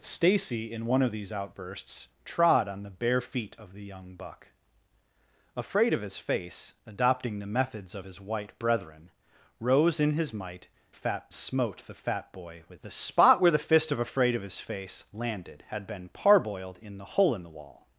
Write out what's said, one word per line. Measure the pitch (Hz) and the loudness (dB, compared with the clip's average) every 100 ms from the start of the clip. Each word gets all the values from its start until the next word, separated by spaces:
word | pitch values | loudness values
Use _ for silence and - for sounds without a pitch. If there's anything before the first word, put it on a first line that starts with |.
Stacy | - - 170 208 - 117 113 | -2 2 4 4 0 -4 -4
in | 113 117 | -4 2
one | 131 | 2
of | 127 | 2
these | 107 95 | 0 -4
outbursts | 104 98 - 90 98 - - - _ | -4 -6 -8 -10 -10 -10 -12 -14 _
trod | - - 170 135 98 | -8 2 6 6 2
on | 98 | -6
the | 101 | -10
bare | 95 120 127 | -2 2 2
feet | - 127 107 - | 0 -6 -6 -14
of | 98 | -16
the | 95 | -14
young | 101 95 92 | -12 -12 -14
buck. | 92 87 - - _ _ _ _ _ _ _ _ _ _ | -12 -12 -12 -20 _ _ _ _ _ _ _ _ _ _
Afraid | - - 147 233 | -10 -2 2 2
Of | 143 | 2
His | 101 - | -2 -8
Face, | - 123 87 - - _ - | -2 -2 -2 -10 -12 _ -16
adopting | 101 123 131 120 104 | 2 2 2 -2 -4
the | |
methods | 101 113 131 110 90 | -2 0 0 -4 -10
of | 101 | -10
his | 95 90 | -10 -14
white | 98 107 104 _ | -6 -6 -6 _
brethren, | 117 117 80 78 82 _ _ _ _ _ | 0 0 0 -16 -20 _ _ _ _ _
rose | 120 135 165 156 | 2 4 4 2
in | 151 | 2
his | 151 151 | 2 -2
might | 107 92 90 - _ _ | -4 -8 -10 -16 _ _
fat | - 120 101 - | -6 -4 -4 -6
smote | - - 131 117 - | -8 -4 -2 -2 -4
the | - | -16
fat | 98 - 104 - | -8 -4 -4 -6
boy | 95 87 82 - | -12 -12 -14 -16
with | 87 | -16
the | 104 | -10
spot | - - - 208 190 | -6 0 6 6 8
where | 180 | 6
the | 151 | 4
fist | - 160 - | 4 4 4
of | 120 | -2
Afraid | 120 - 123 117 | -2 2 2 2
Of | |
His | 98 - | -4 -10
Face | - 101 95 - - | -8 -8 -6 -10 -10
landed | 107 117 107 87 76 - | -6 -4 -4 -8 -16 -8
had | 107 98 | -8 -6
been | 98 90 | -10 -10
parboiled | - 202 202 110 95 92 92 | 0 6 6 4 -6 -8 -10
in | 107 98 | -12 -10
the | 101 - | -2 4
"Hole | 185 | 4
In | 104 | 2
The | 85 | -6
Wall." | 78 71 60 _ | -14 -16 -18 _